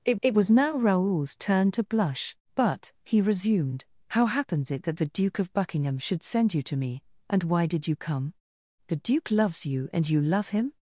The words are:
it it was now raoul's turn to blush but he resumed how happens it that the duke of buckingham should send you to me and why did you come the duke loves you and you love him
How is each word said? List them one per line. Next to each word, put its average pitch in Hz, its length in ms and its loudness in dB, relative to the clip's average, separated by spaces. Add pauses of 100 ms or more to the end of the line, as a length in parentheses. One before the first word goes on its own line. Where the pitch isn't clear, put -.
it 247 180 0
it 254 140 2
was 208 160 4
now 269 240 4
raoul's 190 640 0
turn 196 360 2
to 226 100 -2
blush 185 520 -2 (200)
but 214 360 0 (140)
he 220 160 2
resumed 190 640 0 (240)
how 233 160 2
happens 208 460 -2
it 139 140 -4
that 226 120 -2
the 151 140 -2
duke 190 260 -2
of 185 160 -4
buckingham 143 460 -2
should 165 240 -4
send 233 320 0
you 143 80 0
to - 140 -4
me 127 260 -4 (260)
and 196 140 0
why 170 240 0
did 156 200 -2
you 156 80 0
come 143 380 -6 (540)
the 170 80 -4
duke 247 360 -2
loves 208 360 0
you 135 260 -4
and 160 160 0
you 151 100 4
love 175 300 0
him 233 240 -2 (180)